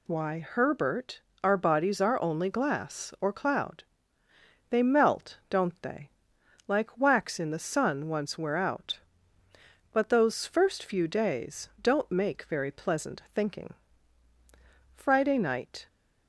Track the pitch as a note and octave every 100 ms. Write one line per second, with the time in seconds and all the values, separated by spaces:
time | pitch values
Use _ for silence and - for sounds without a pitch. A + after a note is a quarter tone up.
0 | - E3 D#3 D#3+ D#3 - C4+ C#4+ C3+ G3
1 | - - _ _ F#3+ G3 F3+ D#3 F#3 G3
2 | G3 G3 E3+ D#3 F#3+ A3 C#4+ D#3+ B2+ -
3 | - - G3 G3+ C#4 C4 - - - _
4 | _ _ _ _ _ _ _ A#3+ B3 D4
5 | A3 G#2+ - - _ G3 F3+ - C3+ -
6 | D3 _ _ _ _ _ - G3+ A3+ -
7 | C#4 B3 - - D#3+ D#3 - C#4+ A#3 C#3
8 | D#3 D#3 D3 - D#3+ D#3 F#3 A#2+ - -
9 | _ _ _ _ _ - - _ _ A3
10 | G#3+ A#3 A3+ - - E4 F#4+ - - F#3+
11 | E3 G#3 G#3+ B2+ - - - _ A#3 C#4+
12 | - F3+ G3+ - - D3+ C#3 - - D#3+
13 | - - - - G#3 - - - _ _
14 | _ _ _ _ _ _ - _ _ -
15 | - C4+ C#4 C#4 D#3+ B2+ - - - _
16 | _ _